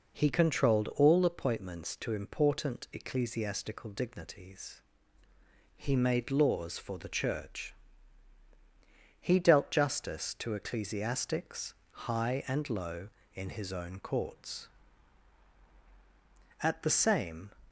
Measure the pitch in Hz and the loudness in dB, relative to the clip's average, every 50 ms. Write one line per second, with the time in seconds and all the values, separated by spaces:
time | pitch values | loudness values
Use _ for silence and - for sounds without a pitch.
0 | _ _ _ - 151 147 - - 165 160 - - - 120 110 107 107 - - - | _ _ _ 0 0 2 4 4 2 4 4 4 4 6 6 4 2 0 2 6
1 | 143 147 170 180 180 175 175 - - 135 117 110 98 92 87 85 82 - - _ | 8 8 8 8 6 2 2 0 -2 -2 0 0 -4 -8 -8 -8 -8 -10 -10 _
2 | - 120 110 101 101 - - - 151 147 139 - - 139 120 - - _ - - | -4 -4 -2 -4 -4 -6 0 2 2 2 2 0 -4 -4 -6 -6 -12 _ -12 -12
3 | - - - 127 123 113 - 113 107 104 98 - - - 107 - - 110 101 - | -10 -4 -2 -2 -2 0 -2 -4 -4 -2 -4 -6 -6 -8 -10 -8 -10 -10 -6 -6
4 | 127 117 - 95 82 - - - 90 92 95 - - - - - _ _ _ _ | -6 -6 -6 -14 -14 -14 -14 -16 -16 -16 -16 -16 -16 -16 -18 -20 _ _ _ _
5 | _ _ _ - - _ _ _ - _ _ - _ _ _ - - 143 139 127 | _ _ _ -20 -20 _ _ _ -20 _ _ -20 _ _ _ -4 0 2 4 4
6 | 123 127 123 123 120 - 135 143 151 131 101 87 85 85 - - - - 98 85 | 4 4 2 0 0 0 2 4 4 4 4 0 -2 -8 -8 -10 -8 -8 -10 -8
7 | - 98 - - - 127 92 78 73 - - - - - - - - - - - | -8 -6 -4 -2 -2 -2 -2 -4 -8 -10 -12 -12 -12 -12 -14 -20 -20 -20 -20 -20
8 | - - - - - - - - - - - - - _ _ - - _ _ - | -20 -20 -20 -20 -20 -20 -20 -20 -20 -20 -20 -20 -20 _ _ -20 -20 _ _ -20
9 | - - _ _ - - 180 185 175 175 156 143 - - - 151 143 143 - - | -20 -20 _ _ 2 2 2 6 8 8 8 8 6 2 2 2 2 2 0 -6
10 | - - 82 - - - - _ - 117 107 101 - - - 113 104 - 113 101 | -6 -8 -8 -6 -8 -10 -8 _ -6 -4 -4 -4 -4 -4 -4 -4 -4 -4 -4 -4
11 | 104 113 127 - - - 156 170 180 _ - - - - - _ _ _ _ - | -2 -2 -2 -4 -2 -2 -4 -4 -4 _ -12 -10 -10 -10 -12 _ _ _ _ -10
12 | - - 117 117 113 120 127 139 - - 131 147 147 - 117 95 90 85 85 85 | -4 -2 0 0 0 0 -2 -2 -2 -2 -2 -2 -2 -2 -4 -2 -2 -4 -6 -8
13 | 95 110 _ _ - _ _ 95 95 95 - 113 101 90 95 90 85 85 92 95 | -10 -12 _ _ -20 _ _ -8 -6 -6 -4 -6 -6 -4 -4 -6 -6 -6 -8 -10
14 | - - 139 123 90 - - _ - - - - - - _ - - - _ _ | -6 -4 -2 -2 -2 -4 -8 _ -14 -12 -12 -12 -14 -18 _ -20 -20 -20 _ _
15 | _ _ _ - _ - _ _ _ _ _ _ - _ - - _ - - - | _ _ _ -20 _ -20 _ _ _ _ _ _ -20 _ -20 -20 _ -20 -20 -20
16 | _ _ _ _ _ _ _ - - _ - _ - 160 156 - - 151 - - | _ _ _ _ _ _ _ -20 -20 _ -12 _ -2 -2 -2 0 -2 0 0 2
17 | - 233 208 151 98 85 80 82 95 98 - - - - | 4 4 2 2 0 -4 -8 -10 -12 -14 -18 -20 -20 -20